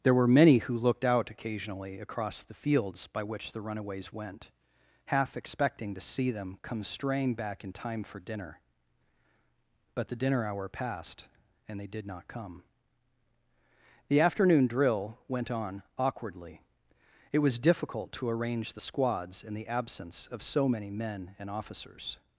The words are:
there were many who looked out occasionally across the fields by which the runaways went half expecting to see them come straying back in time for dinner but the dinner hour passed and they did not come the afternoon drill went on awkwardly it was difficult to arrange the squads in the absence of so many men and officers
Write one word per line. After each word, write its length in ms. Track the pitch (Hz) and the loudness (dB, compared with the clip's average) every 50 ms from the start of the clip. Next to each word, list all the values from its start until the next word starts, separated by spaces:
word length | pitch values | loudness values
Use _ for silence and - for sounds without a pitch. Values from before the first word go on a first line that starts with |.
| - | 6
there 100 | 131 127 | 6 6
were 120 | 127 123 | 8 8
many 320 | 120 123 139 165 170 135 113 | 8 10 12 12 12 10 8
who 200 | - - 120 113 | 6 0 -4 2
looked 260 | 117 123 117 _ - | 2 2 2 _ 2
out 240 | 123 123 120 107 - | 2 4 2 2 -2
occasionally 680 | 107 - - 117 107 101 90 104 98 95 98 98 98 98 | -8 -10 -8 -6 -6 -6 -6 -6 -8 -8 -8 -10 -10 -10
across 420 | 107 - - 123 110 104 - - | -12 -8 -6 -4 -4 -4 -6 -8
the 140 | - _ 107 | -10 _ -18
fields 500 | - - 147 147 135 104 98 90 - - | -6 0 2 2 2 2 0 -6 -8 -12
by 160 | - - 110 | -6 -6 -6
which 300 | 107 104 110 104 - - | -4 -4 -6 -8 -8 -10
the 100 | - 113 | -10 -8
runaways 500 | 104 110 107 107 104 101 98 98 92 - | -6 -6 -6 -6 -6 -6 -6 -8 -8 -10
went 380 | - 110 107 101 92 - - - _ _ _ _ _ _ _ _ _ _ _ | -10 -10 -10 -10 -10 -14 -18 -20 _ _ _ _ _ _ _ _ _ _ _
half 320 | - 139 135 135 - - | 0 2 2 2 0 -4
expecting 560 | - - - - - - 127 _ - 117 101 98 | -10 -10 -10 -2 0 0 0 _ -4 -8 -6 -6
to 80 | 92 | -6
see 300 | - - - - 127 127 | -6 -4 -2 0 0 -2
them 260 | 117 104 98 92 95 - - | -2 -4 -8 -8 -10 -12 -8
come 200 | - 123 110 101 | -6 -6 -6 -4
straying 520 | - - - - 135 135 139 135 131 117 | -6 -6 -4 -4 -2 -2 0 0 -2 -2
back 280 | 113 110 104 98 _ - | -2 -4 -6 -8 _ -10
in 80 | 98 | -12
time 320 | 92 - - 120 113 110 101 | -12 -8 -8 -6 -6 -6 -8
for 160 | - - 101 | -8 -12 -14
dinner 420 | 92 - 110 104 92 78 - - _ _ _ _ _ _ _ _ _ _ _ _ _ _ _ _ _ _ _ _ _ _ _ _ _ _ _ | -10 -8 -8 -8 -8 -10 -14 -18 _ _ _ _ _ _ _ _ _ _ _ _ _ _ _ _ _ _ _ _ _ _ _ _ _ _ _
but 140 | 120 113 | -6 -6
the 80 | - 127 | -6 -4
dinner 280 | 113 131 135 139 127 110 | -2 0 0 0 0 0
hour 240 | 107 101 101 98 | -2 -4 -6 -6
passed 600 | 98 - - 127 123 104 85 80 - - - - _ _ _ _ _ _ _ _ | -8 -6 -6 -6 -4 -6 -6 -8 -10 -12 -14 -18 _ _ _ _ _ _ _ _
and 120 | - 107 101 | -12 -10 -10
they 60 | 101 | -10
did 220 | 98 101 110 101 | -8 -10 -10 -8
not 200 | 98 95 87 - | -8 -10 -12 -12
come 360 | - - 123 107 90 85 87 _ _ _ _ _ _ _ _ _ _ _ _ _ _ _ _ _ _ _ _ _ _ _ _ _ - - _ _ | -12 -10 -10 -10 -10 -12 -16 _ _ _ _ _ _ _ _ _ _ _ _ _ _ _ _ _ _ _ _ _ _ _ _ _ -20 -20 _ _
the 140 | _ 143 143 | _ 4 6
afternoon 440 | 160 175 - - 202 180 170 147 131 | 6 4 4 4 6 8 8 8 6
drill 540 | 117 117 127 143 127 113 101 98 110 113 _ _ | 4 4 4 4 4 4 2 -2 -6 -10 _ _
went 240 | - 131 123 120 - | -6 -4 -4 -2 -4
on 320 | 123 113 110 95 95 101 - _ _ - | -4 -4 -4 -6 -8 -10 -14 _ _ -2
awkwardly 640 | 127 135 - - 123 104 87 92 87 82 78 - _ _ _ _ _ _ _ _ _ _ _ _ _ _ | -2 -2 -2 -4 -10 -10 -10 -10 -14 -14 -16 -18 _ _ _ _ _ _ _ _ _ _ _ _ _ _
it 80 | - 156 | 0 4
was 200 | 147 139 120 120 | 4 4 2 4
difficult 520 | 120 160 170 - - - - 113 95 - - | 4 4 4 4 0 -6 -4 -6 -6 -6 -6
to 160 | - 127 117 | -4 -2 -2
arrange 440 | 113 117 117 117 120 117 110 - - | 0 0 -2 -2 -2 -2 -4 -4 -6
the 80 | 107 | -8
squads 640 | - - - 143 131 123 110 92 90 92 95 - - | -10 -6 0 0 2 2 2 -2 -4 -8 -10 -10 -8
in 100 | 107 104 | -8 -8
the 140 | 107 110 | -8 -6
absence 600 | - 120 123 123 117 - - 85 87 - - - | -2 -2 -2 -2 -4 -8 -10 -10 -10 -10 -12 -10
of 140 | - 123 107 | -10 -10 -10
so 240 | - - - 151 139 135 | -8 -2 0 2 2 2
many 200 | 120 110 104 101 | 0 -2 -4 -6
men 460 | 101 107 113 110 104 98 90 92 98 | -6 -4 -4 -4 -6 -6 -8 -12 -12
and 120 | - 101 101 | -12 -10 -6
officers 680 | 101 107 104 - 101 - - 95 92 - - - - - _ _ _ | -6 -8 -8 -8 -10 -10 -10 -12 -14 -10 -10 -10 -10 -12 _ _ _